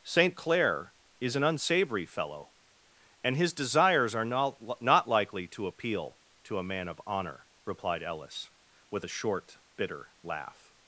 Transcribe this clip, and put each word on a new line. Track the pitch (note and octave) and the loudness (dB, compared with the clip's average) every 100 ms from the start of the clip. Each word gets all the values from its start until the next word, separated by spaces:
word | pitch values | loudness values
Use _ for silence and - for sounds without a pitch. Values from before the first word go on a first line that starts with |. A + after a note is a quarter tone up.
"Saint | - E3+ F3+ | 2 4 4
Clair | F3+ - E3+ C#3 D2 E2 _ _ _ | 2 0 4 4 2 -6 _ _ _
is | B2+ | -4
an | C#3 | 2
unsavory | D3 D#3 - E3 F3+ G#2+ E2 | 2 0 0 2 2 -2 -4
fellow, | - D2+ D2 C#2+ _ _ _ _ _ _ _ | -6 -6 -6 -16 _ _ _ _ _ _ _
and | B2+ C3+ | -2 2
his | F3 | 0
desires | D#3 C3 C#3+ F#3+ D#3+ A#2+ | 0 2 4 6 6 2
are | A2+ | 0
not | A2+ B2+ C#3 - A2+ A#2+ | 0 0 0 -4 -10 -4
not | A#2+ D3 A#2+ | 4 4 6
likely | A2 G2+ G2 F2 | 2 2 -4 -8
to | - F#2+ | -6 -6
appeal | - A#2+ G2+ C#2+ - _ _ | -4 -4 -4 -6 -12 _ _
to | - G2+ | -6 -4
a | |
man | F#2 F#2+ F2 | -4 -6 -6
of | E2 | -10
honor," | - G2 F2+ C2 - _ | -4 -4 -4 -8 -20 _
replied | - F#2 F#2+ E2+ | -10 -4 -2 -2
Ellis, | E2 D#2 C#2 - - _ _ _ _ | -4 -8 -8 -12 -14 _ _ _ _
with | G2+ | -6
a | F#2+ | -6
short, | - A2+ F#2+ - - _ | -4 -2 -2 -6 -20 _
bitter | - F#2 D2 - _ | -6 -6 -6 -14 _
laugh. | E2+ D#2 C2+ - - _ | -8 -8 -8 -18 -20 _